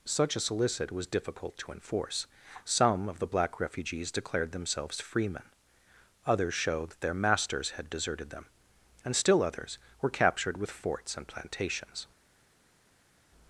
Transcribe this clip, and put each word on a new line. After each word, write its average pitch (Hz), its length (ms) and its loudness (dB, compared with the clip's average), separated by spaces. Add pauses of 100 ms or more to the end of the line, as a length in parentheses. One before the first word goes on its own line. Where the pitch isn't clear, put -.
Such - 300 2
a 113 60 -2
solicit 113 500 0
was 92 140 -2
difficult - 540 -4
to - 120 -10
enforce; - 540 -4 (400)
some 104 420 4
of 87 120 -6
the 92 80 0
black 87 320 2
refugees 85 520 -4
declared 82 400 -2
themselves 85 480 -4
freemen, 107 440 -2 (840)
others 101 300 2
showed 80 340 0
that - 140 -14
their 85 140 0
masters 98 560 2
had 78 180 -10
deserted 76 420 -4
them, 73 160 -12 (580)
and 123 120 -4
still 190 260 6
others - 380 -4 (200)
were 135 120 2
captured 92 460 4
with 101 120 -2
forts - 480 -4
and 73 100 -10
plantations. - 760 -6 (1400)